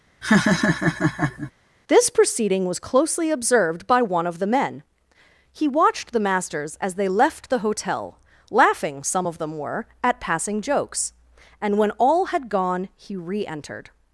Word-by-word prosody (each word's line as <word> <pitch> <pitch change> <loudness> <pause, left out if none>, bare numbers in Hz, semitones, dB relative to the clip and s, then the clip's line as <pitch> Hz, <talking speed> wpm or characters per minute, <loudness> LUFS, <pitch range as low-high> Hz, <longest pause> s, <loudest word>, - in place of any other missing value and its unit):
This 480 +1 +7
proceeding 210 - +2
was 180 -2 -3
closely 315 +5 +1
observed 235 - +1
by 250 -1 +4
one 175 -7 0
of 175 -1 -6
the 195 - -1
men. 265 +7 -1 0.7
He 310 - -1
watched 350 - +2
the 230 - +1
masters 180 -6 -2
as 195 -2 -4
they 200 -1 -1
left 240 +12 +1
the 255 -2 0
hotel 215 -1 -4 0.3
(laughing, 155 - +3
some 185 +5 -1
of 170 -1 -7
them 155 -1 -7
were, 150 +10 -7 0.2
at 245 -1 +1
passing 175 +5 -2
jokes), 130 - -2 0.5
and 205 -1 -1
when 210 -1 +3
all 310 +10 +3
had 350 -10 -4
gone, 185 -1 -2
he 205 - -13
re 190 +3 -6
entered. 155 -3 -12
205 Hz, 150 wpm, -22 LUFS, 175-255 Hz, 0.7 s, This